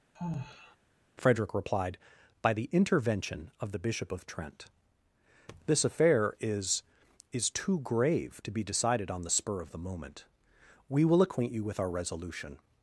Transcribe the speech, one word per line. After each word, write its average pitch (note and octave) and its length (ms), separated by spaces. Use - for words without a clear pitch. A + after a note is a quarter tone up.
Frederick A2 340
replied, F#2 460
by A2+ 120
the A2 180
intervention A#2 880
of G2+ 140
the G#2 60
Bishop G#2+ 340
of F2+ 120
Trent, - 420
"This D3+ 160
affair C3+ 560
is G2+ 460
is - 180
too F#3 300
grave A#2+ 640
to - 80
be G#2+ 120
decided G2+ 480
on F2+ 120
the E2+ 80
spur G2 300
of E2 100
the E2 80
moment. E2+ 460
We C#3+ 160
will E3+ 160
acquaint B2 320
you A2 120
with G#2 160
our F#2 100
resolution." E2+ 680